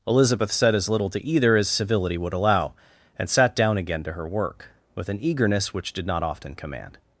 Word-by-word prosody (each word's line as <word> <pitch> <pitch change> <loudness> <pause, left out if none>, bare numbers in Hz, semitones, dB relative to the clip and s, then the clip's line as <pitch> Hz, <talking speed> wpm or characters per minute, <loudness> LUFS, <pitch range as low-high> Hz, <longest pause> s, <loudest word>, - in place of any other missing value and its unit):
Elizabeth 125 -3 +3
said 115 - +4
as 105 -1 0
little 105 -3 0
to 105 - -6
either 135 -6 +3
as 105 -2 +2
civility 100 -5 0
would 85 +1 -6
allow, 95 0 +2 0.4
and - - -5
sat 130 -2 +4
down 110 -2 +2
again 85 -4 -5
to 80 - -8
her 85 -2 -9
work, - - -6 0.3
with - - -8
an 100 0 -5
eagerness 110 -12 0
which 90 -2 -6
did 95 -1 -7
not 85 -3 -2
often 80 - -7
command. - - -13
100 Hz, 210 wpm, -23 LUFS, 90-115 Hz, 0.4 s, said